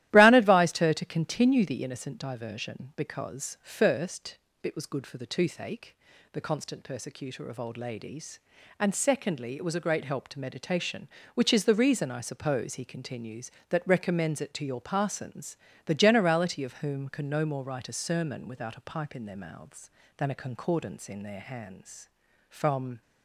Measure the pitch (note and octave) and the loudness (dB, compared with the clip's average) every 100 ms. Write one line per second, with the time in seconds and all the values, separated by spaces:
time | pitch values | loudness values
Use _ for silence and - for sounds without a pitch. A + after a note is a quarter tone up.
0 | _ G#3 G#3+ B3+ G3+ F3+ E3+ - E3 D#3 | _ 12 12 10 8 6 6 4 2 2
1 | - E3 D#3 - B3 C4+ F#3 B2 C3 B2 | -2 -4 -2 2 4 4 2 -2 -6 -8
2 | D3 B2 C#3 B2 A2+ G#2 - A#2+ C3 - | -10 -10 -10 -8 -10 -10 -10 -12 -12 -8
3 | D3 - A2 C3 - - - - G3+ A#2+ | -8 -6 -8 -8 -12 -12 -18 2 4 4
4 | F3 - - - _ _ - - - C#3+ | -4 -8 -16 -18 _ _ -8 -8 -8 -8
5 | - B2+ A#2+ - F3+ - G#2+ A3 - _ | -8 -14 -6 -2 -2 -2 -10 -12 -14 _
6 | _ - _ D3+ - D3 - C3+ - C3 | _ -20 _ -12 -6 -6 -6 -14 -10 -10
7 | D3 - C3+ B2+ C3+ A#2+ A#2 A#2 A#2+ G#2+ | -10 -12 -12 -10 -12 -8 -8 -8 -8 -8
8 | F#2 C#3+ - - _ _ - - G#3 - | -10 -14 -14 -18 _ _ -20 0 0 2
9 | - B3+ - C#3+ A#2 C#3 F3 E3 E3 D#3+ | 2 2 0 -4 -6 -6 -4 -2 0 -2
10 | C3 C3+ - C#3+ C3 C#3 - F3+ - - | 0 -4 -4 -10 -10 -10 -4 -2 -2 -8
11 | - - - - A#3 A3+ G3+ G#3 C4 A#3+ | -14 -20 -6 0 4 4 4 4 4 2
12 | C#3 B2 - C3 D#3 C3 - - B2 A#2+ | -2 -6 -8 -4 0 0 -2 -8 -12 -12
13 | B2 B2 A2+ A2+ B2 _ _ F3 F#3 F3+ | -10 -10 -10 -12 -14 _ _ -2 4 4
14 | - F3 D#3+ D3+ D3 - C#3+ B2 - G3 | 4 2 0 -2 -6 -6 -6 -6 -2 -2
15 | G3+ - - F3 - - _ _ - D3+ | -2 -4 -10 -12 -16 -18 _ _ -4 6
16 | G#3 A#3 F3 E3 F3 - B2+ - D3 C#3 | 6 6 4 4 0 -4 -8 -6 -6 -4
17 | C3+ - C#3+ D3+ D#3 C#3+ C3 B2+ - - | -8 -8 -4 -2 -2 -4 -8 -10 -8 -8
18 | - E3+ D#3+ A#2 - B2+ A2+ - - D#3+ | -2 -2 -2 -6 -10 -10 -10 -10 -10 -8
19 | D3 C3 G#2+ G2 F#2 - C#3+ - - _ | -8 -10 -12 -10 -12 -14 -18 -20 -20 _
20 | _ - C#3+ B2+ C3 A#2 - E3 G#2+ - | _ -4 -4 -4 -8 -6 -2 -2 -2 -12
21 | - C#3+ G#3 F#3+ - B2+ G#2+ F#2 - - | -12 -12 -10 -12 -12 -12 -12 -18 -20 -20
22 | - _ _ _ _ - D3+ C3+ B2+ A#2+ | -20 _ _ _ _ -2 0 0 -6 -10
23 | _ _ | _ _